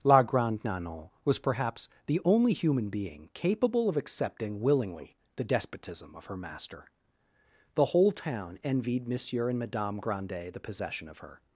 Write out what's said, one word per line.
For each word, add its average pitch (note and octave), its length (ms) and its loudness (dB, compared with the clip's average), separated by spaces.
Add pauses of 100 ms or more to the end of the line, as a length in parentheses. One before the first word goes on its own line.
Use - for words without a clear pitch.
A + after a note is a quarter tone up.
La C3+ 200 8
Grande A#2 400 0
Nanon E2+ 460 -4 (160)
was C#3 120 4
perhaps B2+ 500 -2 (200)
the D3+ 180 2
only A3+ 280 6
human C3+ 360 0
being F2+ 460 -8
capable A3+ 520 0
of D#3+ 100 0
accepting G#2 600 -2
willingly G#2+ 560 0 (200)
the C#3 80 -4
despotism - 720 -4
of E2+ 100 -14
her G2 100 -8
master. D#2+ 500 -10 (920)
The D3 100 6
whole F#3 260 6
town G#2 520 -6
envied B2 440 0
Monsieur A#2+ 400 -2
and B2 120 0
Madame G#2 400 -4
Grandet F#2+ 540 -4
the F#2+ 60 -10
possession F#2 480 -6
of D2+ 120 -16
her. D2 220 -18 (140)